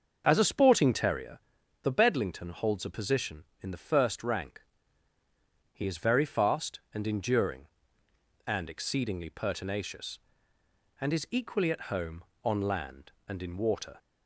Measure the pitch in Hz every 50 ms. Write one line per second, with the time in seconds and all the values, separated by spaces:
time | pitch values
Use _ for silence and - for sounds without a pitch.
0 | _ _ _ _ - 143 156 185 160 - - - 269 262 240 - 156 131 113 -
1 | - 101 78 67 64 60 - - _ _ _ _ _ _ _ _ _ 139 131 -
2 | 220 240 185 139 104 92 78 - 87 85 87 - - 110 104 92 - 98 - -
3 | 107 - 135 127 - - 80 78 - _ _ _ - 98 90 - - - 156 143
4 | 127 113 - - - 120 113 95 73 65 _ - _ _ _ _ _ _ _ _
5 | _ _ _ _ _ _ _ _ _ _ _ _ _ _ _ _ 95 95 90 -
6 | - 113 120 131 139 - - 117 104 104 127 156 - - - - _ _ - 107
7 | 101 110 107 101 87 123 127 120 101 85 65 67 69 - _ _ _ _ _ _
8 | _ _ _ _ _ _ _ _ _ - 107 98 85 76 78 - - - - 139
9 | 123 107 95 87 85 80 _ - - 104 92 - 98 95 98 104 95 - - -
10 | - - - - _ _ _ _ _ _ _ _ _ _ _ _ _ _ _ _
11 | 135 143 160 160 - _ - 254 240 - - 208 180 160 156 - - - 104 90
12 | 85 82 82 85 - _ _ _ - 117 107 101 98 101 98 87 76 67 65 69
13 | 71 - _ _ _ - 101 90 90 90 87 92 110 - - - - - - -
14 | _ _ _ _ _